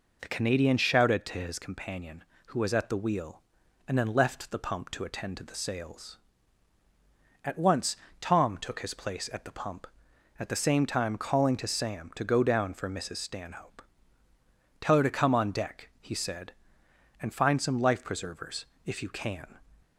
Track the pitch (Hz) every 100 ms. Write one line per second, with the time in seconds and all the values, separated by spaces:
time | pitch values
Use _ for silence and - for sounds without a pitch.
0 | _ _ - - 113 131 135 127 - 127
1 | 120 104 - 92 87 85 - 92 - 92
2 | 82 82 _ _ _ 123 104 113 - 104
3 | 110 101 80 - _ _ _ _ - 131
4 | 113 113 127 - - - - 92 95 -
5 | 92 - 98 90 - - - 92 82 -
6 | - - _ _ _ _ _ _ _ _
7 | _ _ _ _ - 151 180 147 - -
8 | - - - 175 127 92 - - - -
9 | - 92 - 107 - - 104 90 - _
10 | _ _ _ - - 107 - 143 139 131
11 | 113 110 - 139 139 123 113 - 117 95
12 | 82 - 101 120 123 113 98 90 95 95
13 | - - - 98 85 87 - - _ _
14 | _ _ _ _ _ _ _ _ - 151
15 | 135 - 139 123 104 101 95 - - _
16 | - - - 87 95 - _ _ _ _
17 | _ _ 113 - 135 143 - 127 127 120
18 | - 92 90 82 - - - _ - -
19 | 101 - 113 90 - - - - _